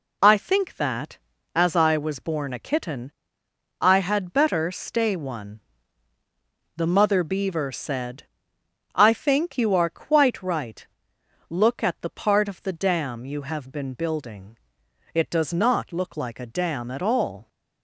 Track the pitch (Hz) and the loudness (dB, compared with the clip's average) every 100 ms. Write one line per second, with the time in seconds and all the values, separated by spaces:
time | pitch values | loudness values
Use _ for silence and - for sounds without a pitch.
0 | _ _ 202 214 - 403 381 - 139 117 | _ _ 6 6 2 0 0 -2 -2 -2
1 | 143 - _ _ _ - 175 170 160 156 | -6 -14 _ _ _ 0 2 4 2 2
2 | 156 143 - 156 139 131 - 320 - 131 | -2 -6 -4 -4 -4 -6 -2 -4 -2 -8
3 | 127 _ _ _ _ _ _ _ 180 190 | -8 _ _ _ _ _ _ _ 4 4
4 | 175 208 180 277 302 170 165 - - 233 | 2 -2 0 0 2 0 -4 -6 -6 -2
5 | 226 185 139 117 101 107 _ _ _ _ | -2 -2 -4 -8 -10 -14 _ _ _ _
6 | _ _ _ _ _ _ _ - 165 185 | _ _ _ _ _ _ _ -4 0 4
7 | 208 190 156 196 196 165 139 - - 135 | 4 2 0 -2 -2 -2 -6 -6 -6 -6
8 | 123 127 _ _ _ _ _ _ _ - | -6 -10 _ _ _ _ _ _ _ 4
9 | 214 226 - 269 339 - 220 185 170 - | 4 4 0 0 0 -2 2 2 0 -4
10 | - 302 269 - 185 165 120 - - _ | 2 4 4 0 -4 -4 -4 -12 -20 _
11 | _ _ _ _ _ 170 220 - 196 - | _ _ _ _ _ 2 2 2 -2 -2
12 | - - 214 202 208 190 196 165 190 175 | -10 -4 2 2 2 -4 -6 -2 0 0
13 | 139 117 131 147 135 156 131 143 139 127 | -2 -6 -6 -6 -6 -8 -6 -6 -6 -4
14 | 165 156 123 104 98 113 _ _ _ _ | -4 -4 -6 -12 -14 -20 _ _ _ _
15 | _ 165 156 165 160 170 226 196 - 170 | _ -2 0 -2 0 2 2 0 -2 -6
16 | 180 - 123 - 120 175 175 135 120 135 | -6 -4 -6 -6 -6 -4 -2 -4 -6 -4
17 | 190 254 135 98 - _ _ _ | -2 0 -2 -6 -18 _ _ _